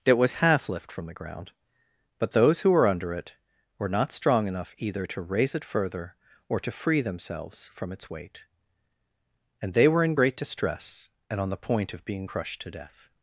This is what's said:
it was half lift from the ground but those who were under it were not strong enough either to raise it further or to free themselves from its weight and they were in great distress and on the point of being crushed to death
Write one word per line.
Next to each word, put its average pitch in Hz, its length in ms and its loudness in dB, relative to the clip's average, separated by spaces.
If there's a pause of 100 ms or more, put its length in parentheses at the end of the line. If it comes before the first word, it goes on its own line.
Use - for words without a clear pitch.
it 127 80 8
was 123 200 4
half 165 340 2
lift 90 240 -8
from 85 140 -10
the 82 80 -12
ground 82 380 -12 (640)
but - 160 -4
those 127 300 6
who 190 100 6
were 156 160 8
under 90 260 0
it - 220 -10 (420)
were 101 120 -2
not 104 220 0
strong 117 360 2
enough 92 300 -6
either 98 300 -4
to - 140 -8
raise 98 340 0
it 151 100 -6
further 92 500 -4 (320)
or 117 140 -2
to 120 100 -6
free 156 300 -2
themselves 87 680 -8
from - 220 -10
its - 180 -12
weight 80 360 -14 (1160)
and 95 120 -6
they 117 140 6
were 165 160 4
in 160 120 0
great 135 240 2
distress - 720 -6 (220)
and 98 100 -2
on 95 80 -2
the 95 80 -4
point 107 360 -2
of 87 120 -14
being 98 220 -6
crushed - 380 -8
to 85 100 -10
death - 360 -16 (140)